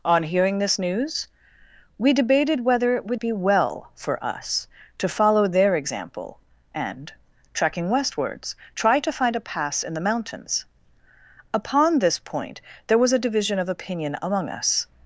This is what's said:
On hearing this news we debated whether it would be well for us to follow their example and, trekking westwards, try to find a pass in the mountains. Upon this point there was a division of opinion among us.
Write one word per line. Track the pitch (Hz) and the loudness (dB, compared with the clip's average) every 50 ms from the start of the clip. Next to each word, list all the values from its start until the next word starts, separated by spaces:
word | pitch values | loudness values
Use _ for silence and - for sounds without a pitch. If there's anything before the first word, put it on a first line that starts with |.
| _ | _
On | 160 170 170 165 | 4 4 4 4
hearing | 156 175 180 185 190 196 | 2 2 2 2 2 2
this | 196 202 196 - - | 0 0 -2 -2 -2
news | 185 180 180 220 269 320 - - - _ _ _ _ _ _ _ - _ _ - _ _ _ - | -2 -2 0 -2 -2 -4 -4 -8 -10 _ _ _ _ _ _ _ -20 _ _ -20 _ _ _ 0
we | 214 277 | 2 4
debated | 277 277 254 226 269 277 294 277 320 254 233 | 4 4 4 4 4 4 4 2 0 0 2
whether | 254 247 240 240 240 247 | 2 2 2 2 0 0
it | 214 156 | 0 -2
would | 202 247 226 | -4 -6 -4
be | - 226 | -2 -4
well | 226 202 180 196 202 190 143 104 73 - - - _ | -4 0 2 4 4 4 4 2 -2 -8 -14 -18 _
for | - - 151 135 - 120 | -8 -4 -4 -4 -4 -4
us | 120 - - - - - - - _ _ - - _ _ | -8 -8 -8 -8 -6 -6 -6 -6 _ _ -20 -20 _ _
to | - - | -4 -4
follow | 175 - - 214 214 214 214 208 | -4 2 2 4 4 6 4 2
their | 190 175 185 196 202 185 | 4 4 4 4 4 2
example | 156 139 - 120 101 90 87 - - - 50 - - _ _ _ _ _ _ | 0 -2 -4 -6 -6 -8 -8 -10 -12 -12 -12 -14 -20 _ _ _ _ _ _
and, | - 156 131 98 95 127 147 - - _ _ _ _ _ _ _ | -8 -6 -6 -6 -6 -10 -14 -16 -18 _ _ _ _ _ _ _
trekking | _ - 170 156 - 175 170 180 | _ -2 -2 0 0 -2 -2 0
westwards, | 226 277 269 - - - 135 104 - - - - - _ - - _ | 0 0 -2 -2 -4 -4 -4 -4 -6 -8 -12 -14 -14 _ -18 -16 _
try | - - 220 240 294 | 0 2 4 4 4
to | - 320 | 0 -2
find | 277 - 269 240 226 | -2 0 -2 0 -2
a | 226 | -2
pass | - - - 170 147 147 139 - | -6 -6 -6 -4 -4 -4 -4 -6
in | - - | -6 -6
the | 165 156 | -6 -2
mountains. | 175 202 226 240 214 - - 78 - - - - - _ _ _ _ _ _ _ _ _ _ _ _ - - - _ _ | -2 0 -2 -2 -4 -8 -12 -14 -8 -8 -8 -8 -8 _ _ _ _ _ _ _ _ _ _ _ _ -20 -20 -20 _ _
Upon | - 220 - - - 285 302 330 339 269 | -4 -4 -4 0 2 4 4 4 4 4
this | 190 170 - - | 4 2 0 0
point | _ - - 143 - - - - - - - - _ | _ -8 -6 -6 -6 -8 -12 -18 -20 -20 -20 -20 _
there | - 220 | 2 4
was | 233 247 247 | 4 6 4
a | 254 247 | 2 2
division | 240 240 214 214 202 202 208 190 | 0 0 0 0 0 0 -2 -2
of | 180 180 | -2 -2
opinion | 180 - - - 185 170 156 143 143 - | -4 -6 -6 -8 -6 -4 -4 -4 -4 -4
among | - 185 202 196 165 - | -2 -2 -2 -2 -2 -4
us. | - - - - - - - _ _ _ - | -8 -4 -2 -2 -2 -2 -4 _ _ _ -20